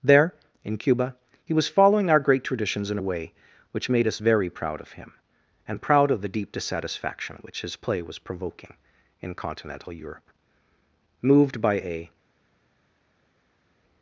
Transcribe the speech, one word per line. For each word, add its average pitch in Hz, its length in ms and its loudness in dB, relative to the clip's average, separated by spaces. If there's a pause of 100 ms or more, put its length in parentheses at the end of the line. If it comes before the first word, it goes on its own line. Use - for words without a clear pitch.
There, 143 300 6 (300)
in 107 140 -4
Cuba, 127 380 0 (280)
he - 100 -6
was 156 140 0
following 196 420 4
our 156 100 6
great 135 240 4
traditions 104 460 -4
in 104 80 -2
a 104 60 -2
way 87 320 -4 (400)
which - 160 -6
made 120 180 2
us 107 140 -4
very 107 300 2
proud 78 300 -6
of 80 140 -16
him, - 200 -20 (540)
and 107 140 -8
proud 143 300 4
of 107 100 0
the 98 80 -6
deep 101 220 -6
dissatisfaction - 880 -8
which - 220 -12
his 87 140 -10
play 95 260 -4
was 85 160 -14
provoking - 560 -12 (460)
in 92 120 -8
Continental 78 600 -10
Europe. 76 380 -14 (920)
Moved 135 400 4
by 107 140 2
a 85 360 -6 (1900)